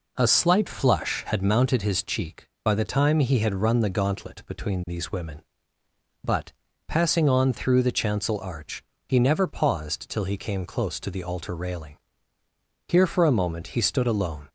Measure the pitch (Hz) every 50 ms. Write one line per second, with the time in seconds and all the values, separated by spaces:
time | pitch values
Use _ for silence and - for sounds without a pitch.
0 | _ _ _ - 123 113 - - - 170 180 208 208 - - - - 131 101 82
1 | - - - - - - - 101 98 98 107 117 131 127 135 117 95 107 95 -
2 | - - - - 90 78 - - - _ _ _ _ 110 104 101 107 - - 135
3 | 143 147 156 160 139 113 135 113 104 107 98 95 101 110 120 120 110 101 90 104
4 | 98 98 98 - - - - - - - 92 - - 107 98 92 87 - 87 85
5 | - - - 92 85 80 73 76 _ _ _ _ _ _ _ _ _ _ _ _
6 | _ _ _ _ - - 107 82 - - _ _ _ _ _ _ _ - - 160
7 | 175 165 - 170 156 143 131 131 131 131 123 - - 131 127 127 123 127 - -
8 | - 107 104 104 - - 107 101 98 95 85 78 76 - - - _ _ _ _
9 | _ _ 131 123 120 135 156 175 190 156 - - 156 139 98 78 76 76 - -
10 | - _ - 110 95 92 101 98 - - 101 95 90 - - - 110 90 - -
11 | - 98 87 95 85 90 90 87 - - 90 82 90 90 90 85 76 71 71 _
12 | _ _ _ _ _ _ _ _ _ _ _ _ _ _ _ _ _ - - 180
13 | 190 - - 180 170 156 127 101 90 85 82 85 85 - - 120 107 - - 135
14 | 120 123 110 101 95 85 78 71 71 -